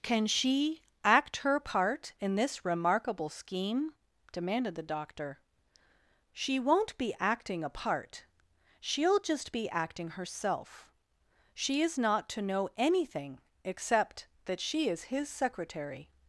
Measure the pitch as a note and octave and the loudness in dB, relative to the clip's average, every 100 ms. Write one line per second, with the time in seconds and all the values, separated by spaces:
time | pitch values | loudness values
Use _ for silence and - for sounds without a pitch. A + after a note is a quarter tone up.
0 | - A3+ G#3+ - C4 C4+ D4+ D#4+ _ _ | 2 2 2 2 2 2 2 -2 _ _
1 | G#3 A#3+ D4 - C#4 C#4 - G3 F#3 C#4+ | 6 6 4 -2 2 2 2 2 2 0
2 | - _ G3 G3 C4+ - F#3 E3+ E3+ G#3 | -10 _ 0 2 0 -2 -2 2 4 2
3 | A#3 G3 D3+ - - F#3 G3 A#3+ D#4 - | 0 -4 -6 -8 -8 -4 0 0 -2 -6
4 | _ _ _ F3+ F3 A3+ A#3 E3 D#3+ D3+ | _ _ _ -6 -2 0 -2 -6 -6 -6
5 | D3+ - D3 C3+ _ _ _ _ _ _ | -6 -8 -8 -10 _ _ _ _ _ _
6 | _ _ _ - - C4 B3+ F4+ G#4+ - | _ _ _ -6 -2 0 4 4 2 -2
7 | A#3+ - F#3+ A3+ - F3+ D3+ - A3+ D#3 | -4 0 0 0 -4 -4 -4 -4 -2 -2
8 | - - - _ _ _ _ _ - - | -2 -16 -20 _ _ _ _ _ -6 2
9 | E4 G4+ G4 D4 - A#3+ G#3+ E3+ D#3+ - | 4 4 2 -2 -2 -4 -2 -2 -2 -4
10 | E3 F#3 F3+ - G3+ D#3+ - - - _ | -8 -8 -10 -4 -2 -2 -4 -20 -20 _
11 | _ _ _ _ _ - - C#4 E4 C#4+ | _ _ _ _ _ -6 -2 2 2 2
12 | A3 G#3 - - G3 F#3+ G3 - C#4 F#4 | 2 2 0 -4 -2 0 -2 0 2 4
13 | D4 D3 C#3 C3 _ _ - - - A3+ | 0 -6 -8 -14 _ _ -10 -8 2 4
14 | - - - _ - F#3 - D#4 C#4+ F3 | 4 -6 -20 _ -8 -6 -2 0 0 -2
15 | - C4+ C#4+ - B3+ - E3 E3 D3 C3+ | -4 -4 -4 -2 -2 -2 -8 -8 -8 -10
16 | - _ | -16 _